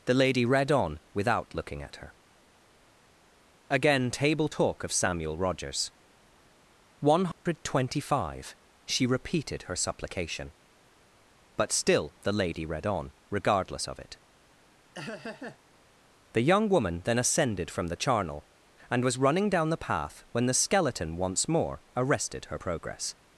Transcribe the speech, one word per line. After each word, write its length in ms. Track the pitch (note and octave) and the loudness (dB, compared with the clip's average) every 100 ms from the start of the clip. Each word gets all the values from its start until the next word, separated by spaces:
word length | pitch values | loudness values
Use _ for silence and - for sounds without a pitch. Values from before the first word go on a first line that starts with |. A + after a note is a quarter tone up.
The 80 | - | 2
lady 300 | C3 C3 B2+ | 4 4 4
read 260 | A#2 C3+ C#3 | 4 4 4
on 280 | C#3+ F2 D#2 _ | 2 2 -4 _
without 400 | G2+ G#2 G#2 - | -2 0 0 -2
looking 300 | D#2+ - C#2+ | -8 -6 -10
at 140 | C#2+ - | -10 -14
her. 180 | C2+ - _ _ _ _ _ _ _ _ _ _ _ _ _ _ _ | -18 -20 _ _ _ _ _ _ _ _ _ _ _ _ _ _ _
Again 420 | C#3 D3 C#3 B2 | 2 4 4 2
TABLE 380 | - D3 D#3 D3+ | 0 0 2 0
TALK 360 | - C3+ - | 2 0 0
OF 100 | F2 | -4
SAMUEL 440 | - G2 E2+ D#2 D#2+ | 0 0 0 -4 -2
ROGERS 540 | F#2 E2 C#2 - - _ _ _ _ _ _ _ _ _ _ _ | -2 -2 -6 -6 -6 _ _ _ _ _ _ _ _ _ _ _
one 260 | C#3+ D#3+ F#3 | 4 4 2
hundred 360 | - - D#3 | -2 -6 -4
twenty 560 | - C#3+ B2+ D3 - C#3+ | -2 0 0 -4 -2 -2
five 380 | E2+ C2 - - _ _ | -2 -8 -14 -18 _ _
she 200 | - - | -6 0
repeated 580 | B2 B2+ - E3+ - D2 | 2 0 0 -4 -2 -8
her 120 | - | -6
supplication, 800 | F2 - - - - E2 - C#2 - _ _ _ _ _ _ _ _ _ | -4 -4 -6 -8 -6 -6 -8 -10 -16 _ _ _ _ _ _ _ _ _
but 180 | - G#2+ | -4 0
still 420 | - - D#3+ D2+ - | 2 4 4 2 -4
the 100 | G2+ | -2
lady 320 | G#2 F2+ E2 | 0 0 -2
read 220 | D#2 D#2 G#2 | -4 -4 -2
on, 260 | F#2 D2 - _ | -2 -4 -14 _
regardless 580 | G2+ A#2+ G2+ F2+ C2+ - | -2 2 2 0 -6 -8
of 120 | C2+ | -10
it. 180 | - - _ _ _ _ _ _ _ - F3 G3+ A3+ G3+ A#3+ - _ _ _ _ _ _ _ | -16 -20 _ _ _ _ _ _ _ -14 -12 -10 -12 -12 -14 -16 _ _ _ _ _ _ _
The 80 | A2+ | 0
young 280 | C3 G3 A3 | 4 4 4
woman 320 | F#3 G2 E2+ | 2 2 -2
then 120 | A#2+ A#2 | 0 0
ascended 540 | B2 - C3+ F#2+ D#2+ | 2 2 0 -2 -4
from 160 | - F2 | -4 -4
the 80 | |
charnel, 500 | F2 - A2+ F2 D2 - _ _ _ - | -2 0 0 0 -6 -14 _ _ _ -4
and 120 | A#2+ | 0
was 140 | B2+ B2 | 0 2
running 320 | C3+ E3+ G#3 | 2 4 2
down 200 | F3+ D#3+ | 2 0
the 80 | D#3+ | -2
path 480 | - F#2+ D2 - - | -2 -2 -2 -10 -6
when 140 | A#2+ | 0
the 80 | B2 | 2
skeleton 600 | B2 - G3+ D3+ - D#2+ | 2 2 2 2 -2 -6
once 320 | E2 F#2 F#2 - | -2 -2 0 2
more 340 | D#3+ E2 C#2 - | 2 0 -4 -8
arrested 500 | - C3 B2+ - C2 | -2 0 0 -2 -8
her 140 | - D#2 | -8 -6
progress. 580 | F#2 E2 - - - - _ | -4 -4 -6 -8 -10 -10 _